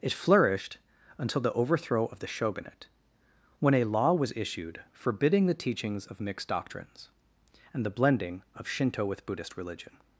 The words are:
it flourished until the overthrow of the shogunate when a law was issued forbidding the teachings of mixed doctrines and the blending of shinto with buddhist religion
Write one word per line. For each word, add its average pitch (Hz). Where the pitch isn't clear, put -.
it -
flourished 151
until 135
the 117
overthrow 120
of -
the -
shogunate -
when 139
a 123
law 110
was 143
issued 90
forbidding 151
the 175
teachings 107
of -
mixed 101
doctrines -
and 120
the 104
blending 95
of -
shinto 120
with 98
buddhist 87
religion 87